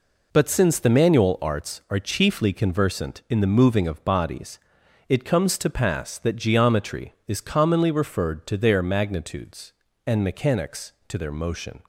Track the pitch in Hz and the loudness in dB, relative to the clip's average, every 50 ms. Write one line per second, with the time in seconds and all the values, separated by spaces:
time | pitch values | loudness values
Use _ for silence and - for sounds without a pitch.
0 | _ _ _ _ _ _ _ 160 143 - - - 185 170 151 - - 123 117 131 | _ _ _ _ _ _ _ 2 2 2 2 4 4 4 2 2 2 4 4 6
1 | 160 175 165 127 98 92 90 - - 78 73 73 - - - - _ _ 101 98 | 6 6 6 6 4 4 2 -2 -4 -4 -4 -4 -8 -10 -16 -16 _ _ -6 -4
2 | - - - - 95 104 - - 113 104 92 - 110 95 85 101 98 92 - - | -4 -6 0 2 2 2 2 0 -2 -2 0 0 -2 -2 0 0 0 0 -2 -4
3 | 80 67 - - _ _ 123 110 101 95 101 117 131 127 113 107 87 82 76 - | -10 -10 -10 -14 _ _ 0 0 2 2 4 4 4 4 4 2 -2 -2 -4 -4
4 | _ 104 95 92 85 76 65 - - - - _ _ _ _ _ _ _ _ _ | _ -2 0 0 0 -4 -6 -12 -14 -18 -20 _ _ _ _ _ _ _ _ _
5 | _ _ 135 127 - - 175 170 190 185 - - - 170 - - 123 98 76 67 | _ _ -2 -2 0 0 0 0 2 0 -2 -2 -4 -4 -2 0 0 0 -2 -4
6 | - - - - - 117 104 113 - 113 110 117 117 120 113 104 - - - 65 | -8 -12 -16 -4 -4 -4 -4 -2 -2 0 2 4 4 4 2 0 -2 -4 -10 -10
7 | 62 - _ _ _ - 104 - _ - - 151 151 165 170 165 170 165 151 151 | -12 -14 _ _ _ -8 -8 -8 _ -4 0 0 2 2 2 2 2 0 0 -2
8 | 143 - - 107 87 80 80 78 _ - 107 95 113 113 104 95 90 90 98 101 | -4 -2 -2 -2 -2 -2 -4 -6 _ -8 -6 0 2 2 2 2 2 0 0 -2
9 | 104 101 101 85 - - - 71 57 - - - - - _ _ _ _ _ _ | -2 -2 -4 -8 -8 -8 -12 -12 -14 -14 -18 -20 -20 -20 _ _ _ _ _ _
10 | _ - 113 107 101 92 - - - 151 127 101 76 - - - - - _ _ | _ -2 -2 0 0 -2 -4 -2 -2 -2 0 -2 -4 -8 -12 -16 -16 -16 _ _
11 | _ _ - 92 82 76 73 76 82 85 85 - - - - - _ | _ _ -8 -8 -6 -6 -6 -6 -6 -6 -6 -8 -10 -14 -16 -16 _